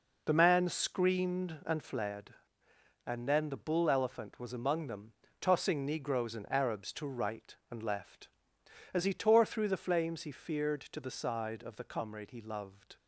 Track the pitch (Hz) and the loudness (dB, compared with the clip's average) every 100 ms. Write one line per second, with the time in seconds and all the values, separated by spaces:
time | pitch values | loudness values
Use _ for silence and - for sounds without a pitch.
0 | _ _ - 151 175 180 180 - - - | _ _ 0 6 8 6 4 -2 -4 2
1 | 185 185 180 180 180 156 - 160 - 123 | 2 2 0 -2 -4 -6 -2 -4 -2 -4
2 | 104 101 - - _ _ _ _ _ _ | -4 -6 -12 -20 _ _ _ _ _ _
3 | - 120 120 151 156 131 151 160 170 135 | -6 -4 2 2 2 -6 -2 2 4 4
4 | 127 - 104 - 120 117 127 160 147 101 | 2 -4 -10 -8 -8 -2 0 -2 -2 -8
5 | 110 _ _ _ - 180 - 151 139 156 | -10 _ _ _ 2 2 2 0 0 -4
6 | 139 127 117 110 98 139 131 104 - - | -2 0 0 -6 -2 0 0 -2 -6 -8
7 | 143 127 104 113 - - _ 117 107 101 | -6 -2 -2 -4 -14 -20 _ -6 -2 -4
8 | - - - _ _ _ - - - 180 | -6 -20 -20 _ _ _ -20 -20 -4 -2
9 | 180 185 220 220 220 - 208 190 - 175 | 0 0 6 8 6 0 -2 -2 0 0
10 | 165 165 151 - - 151 147 147 - - | 0 -4 -8 -10 -4 -2 0 -2 -6 -8
11 | 127 - 135 117 110 110 120 113 120 - | -8 -4 -4 -2 -4 -4 -8 -10 -8 -6
12 | 110 107 104 120 107 107 98 98 _ - | -4 -6 -10 -12 -6 -6 -6 -14 _ -20